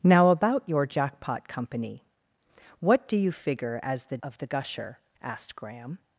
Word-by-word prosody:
"Now 180 -1 +10
about 210 +10 +4
your 145 -5 +1
Jackpot 140 -3 -3
Company. 120 -2 -7 0.8
What 225 +10 +5
do 215 - 0
you 195 -3 +3
figure 120 -7 -4
as 130 -2 -4
the 135 - -7
of 135 -4 -12
the 140 - -8
gusher?" 135 -1 -5 0.2
asked - - -9
Graham. 120 - -12
140 Hz, 155 wpm, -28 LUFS, 125-180 Hz, 0.8 s, Now